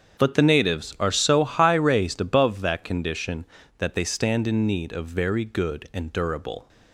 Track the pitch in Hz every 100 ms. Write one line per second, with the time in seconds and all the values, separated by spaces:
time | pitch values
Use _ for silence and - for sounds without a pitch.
0 | _ - 135 135 151 151 95 80 - -
1 | 101 - - 147 147 - 165 170 151 120
2 | 90 - 92 139 131 98 92 82 - 90
3 | 82 78 - 82 80 - _ _ 90 -
4 | 87 - 110 117 113 110 107 95 82 -
5 | 82 85 90 110 110 104 85 73 - 95
6 | 80 92 85 76 64 - - _ _